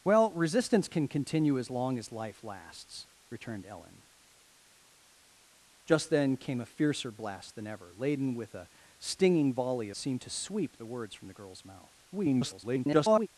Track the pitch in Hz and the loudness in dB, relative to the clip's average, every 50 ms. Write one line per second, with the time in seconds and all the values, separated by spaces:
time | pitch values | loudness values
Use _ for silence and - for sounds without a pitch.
0 | _ 185 208 220 226 214 160 170 165 160 165 254 - - 247 202 160 - - 170 | _ 6 6 6 6 4 4 0 0 2 2 0 2 4 4 2 2 2 0 0
1 | 147 135 - 147 131 - - 160 156 147 139 127 120 - 127 123 127 131 131 120 | 0 2 0 -2 -2 0 2 2 4 4 2 2 -2 -2 -2 -2 0 0 -2 -4
2 | 107 - 117 110 110 107 95 - - 110 98 92 85 85 - - - - - - | -6 -8 -8 -8 -8 -8 -10 -12 -12 -12 -12 -12 -14 -16 -18 -18 -18 -16 -16 -18
3 | - - - - _ _ 120 113 - 123 113 101 90 98 104 87 80 85 90 92 | -18 -18 -20 -20 _ _ -14 -12 -8 -8 -8 -8 -8 -10 -14 -16 -16 -18 -20 -20
4 | - - _ _ _ - - _ _ _ _ _ _ _ _ _ _ _ _ _ | -20 -20 _ _ _ -20 -20 _ _ _ _ _ _ _ _ _ _ _ _ _
5 | _ _ _ _ _ _ _ _ _ _ _ _ _ _ _ _ _ - 165 147 | _ _ _ _ _ _ _ _ _ _ _ _ _ _ _ _ _ 2 2 2
6 | - - 165 147 143 135 135 - - - 135 120 117 - - - 156 151 135 - | 4 2 2 4 4 2 0 0 -2 -6 -6 -6 -6 -8 -2 0 2 2 2 -2
7 | - 127 107 107 110 104 98 92 - - - 120 107 104 107 98 92 85 87 98 | -6 -10 -10 -8 -8 -8 -8 -8 -14 -14 -12 -10 -10 -10 -10 -12 -14 -18 -8 -4
8 | 127 143 147 139 135 135 120 117 110 - - 95 87 - - - - - - - | -2 -2 0 0 -2 -2 -2 -4 -8 -10 -12 -14 -16 -16 -20 -20 -20 -20 -20 -14
9 | - - - - 190 185 180 160 143 135 120 127 123 127 127 123 110 101 98 - | -10 -10 0 4 4 6 6 6 4 2 2 0 0 0 -2 -2 -4 -6 -8 -6
10 | - 143 127 123 - - - - - - 190 214 170 - - - 117 110 123 123 | -4 -4 -4 -4 -6 -10 -10 -10 -10 -6 -4 -4 -4 -4 -8 -14 -12 -10 -8 -8
11 | 113 98 - - - 98 95 - 101 95 92 - - - 98 95 - - - - | -8 -10 -12 -16 -16 -18 -16 -16 -16 -16 -16 -18 -18 -18 -20 -20 -20 -20 -20 -20
12 | - _ - 202 196 147 131 127 131 - - 92 92 117 127 135 127 143 151 156 | -20 _ -6 0 2 4 4 4 2 0 -4 -8 -4 -2 -2 0 0 6 6 6
13 | 143 220 214 214 220 - _ | 8 8 6 6 4 2 _